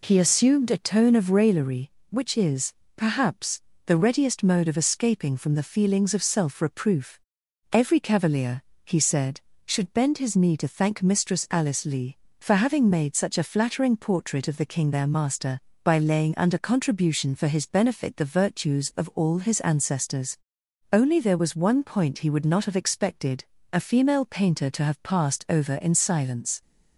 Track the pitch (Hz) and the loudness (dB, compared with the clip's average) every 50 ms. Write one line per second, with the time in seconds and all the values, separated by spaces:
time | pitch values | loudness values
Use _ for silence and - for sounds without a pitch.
0 | - - 202 185 175 - - - 240 254 285 285 254 220 233 - _ - 185 220 | 2 2 2 4 4 2 2 4 4 4 4 2 2 0 -2 -4 _ 0 2 4
1 | 226 240 233 233 190 180 190 202 220 220 190 160 139 131 127 127 135 - _ - | 4 6 4 4 4 2 2 4 4 4 4 2 0 -2 -4 -6 -8 -10 _ -20
2 | - _ 196 247 277 - - 233 196 156 139 131 - - _ _ _ _ _ - | -16 _ -4 -4 -4 -2 -2 0 0 0 0 -2 -4 -8 _ _ _ _ _ -4
3 | 220 220 214 262 262 180 - _ - - - - _ - - - _ - 175 165 | -2 -2 0 0 0 0 -2 _ -8 -8 -8 -8 _ -20 -20 -14 _ 0 2 4
4 | 175 233 254 294 285 254 - - - 185 180 175 170 165 147 165 151 - - - | 4 2 2 2 0 0 0 0 2 2 2 4 2 0 0 0 -2 -2 -2 0
5 | 240 233 220 _ - 143 135 127 - 156 147 151 143 - - 214 208 196 196 196 | 0 0 0 _ -2 -4 -4 -2 -2 0 0 0 -2 -4 -2 0 0 2 2 2
6 | 202 185 208 190 - - - 214 180 143 - - 170 147 _ - - 214 196 143 | 0 0 0 -2 -2 -2 0 0 -2 -2 -2 -2 -4 -4 _ -2 0 0 0 0
7 | 123 - - _ _ _ _ _ _ _ _ _ _ _ - 220 247 - 339 302 | -2 -6 -16 _ _ _ _ _ _ _ _ _ _ _ 2 2 2 4 2 0
8 | - - 214 202 180 160 147 135 127 123 123 131 _ - - _ _ - - 160 | 2 2 0 2 2 2 0 0 -2 -4 -6 -8 _ -18 -20 _ _ -2 0 0
9 | - - - 147 135 135 143 - _ - - - _ - - - 190 - _ 233 | 2 2 2 0 0 -2 -4 -8 _ -20 -20 -20 _ -6 -4 -4 -4 -2 _ 0
10 | 254 285 294 - 269 233 - 190 180 175 160 151 - 139 - - 190 202 208 - | 2 2 0 -2 -4 0 2 2 2 2 2 0 -2 -6 -2 -2 -2 -2 0 0
11 | 190 180 202 - - - 190 165 - - - 170 156 147 139 - - 156 139 131 | 0 0 0 0 -2 -2 -4 -4 -4 -2 -2 0 0 0 -4 -4 -4 -4 -4 -4
12 | 127 127 139 _ - - _ _ - - 214 185 220 277 302 302 247 208 180 165 | -6 -8 -10 _ -20 -20 _ _ 0 2 2 2 4 2 2 2 4 4 4 2
13 | 151 143 - - - - - 180 160 - - 208 226 240 - - 262 254 226 - | 0 -2 -2 -4 -4 -2 -2 -4 -4 -2 -2 -2 -2 -2 -2 -2 0 0 0 0
14 | - - 196 160 - - - 139 131 - 147 - 156 _ - 175 156 147 139 143 | 0 -2 -2 -2 -2 -4 -4 -4 -2 -4 -4 -4 -6 _ -2 -2 0 0 0 0
15 | 139 143 147 156 151 143 - - - 135 131 131 _ - - _ _ 170 160 156 | 0 0 0 0 -2 -2 -4 -4 -4 -6 -6 -6 _ -18 -20 _ _ 2 2 4
16 | 156 156 156 156 156 156 156 - 180 180 180 170 - - 240 262 - - 220 180 | 2 2 2 2 2 0 0 2 0 0 0 0 -2 0 -2 0 0 -2 0 0
17 | 180 165 151 - - 139 135 - 170 147 151 156 139 _ - 185 220 254 226 - | 0 0 0 0 -2 -4 -2 -2 -2 0 0 -2 -4 _ 0 0 2 2 -2 -4
18 | - - - - 156 139 - 180 196 202 - - - 151 143 143 139 - _ - | -8 -10 -4 -4 -6 -2 0 0 0 0 -2 -4 -2 0 0 0 -2 -4 _ -6
19 | 170 165 _ - 160 156 165 180 185 226 220 - - 175 156 147 - - 147 131 | -6 -6 _ -2 -2 0 0 -2 -2 -2 -2 -2 0 0 0 0 0 -2 -4 -4
20 | - - 143 135 131 - - _ _ _ _ _ _ _ _ _ _ _ - 208 | -4 -4 -6 -6 -6 -6 -10 _ _ _ _ _ _ _ _ _ _ _ 2 2
21 | 247 285 339 339 240 208 180 170 170 156 - 160 170 202 247 277 277 - - 208 | 2 2 2 0 2 0 0 2 0 -2 -2 -2 0 2 2 0 -2 -2 -2 0
22 | 170 139 135 - - 156 147 151 147 151 165 202 214 214 175 190 - - - - | 0 0 -2 -2 -2 -2 -2 0 0 2 0 0 0 -2 -4 -2 -4 -4 -4 -2
23 | 202 190 - _ - 135 131 127 - _ _ - - _ - 175 - - 240 247 | -4 -4 -4 _ -4 -4 -4 -6 -10 _ _ -20 -16 _ -4 -4 -2 2 2 2
24 | 262 277 285 277 262 _ - - 202 185 160 - 147 135 - - 147 147 147 _ | 2 2 2 0 -2 _ -2 0 0 0 2 0 -2 -4 -2 -2 -2 -4 -4 _
25 | _ - 190 180 156 139 - - - - 175 156 143 143 139 - - 165 170 - | _ -2 -2 0 0 0 -2 -6 -4 -2 0 0 0 -2 -4 -2 0 0 0 2
26 | - - 180 151 135 127 123 120 - - - - _ _ _ _ _ _ _ | 2 0 0 0 0 -2 -4 -6 -6 -6 -8 -8 _ _ _ _ _ _ _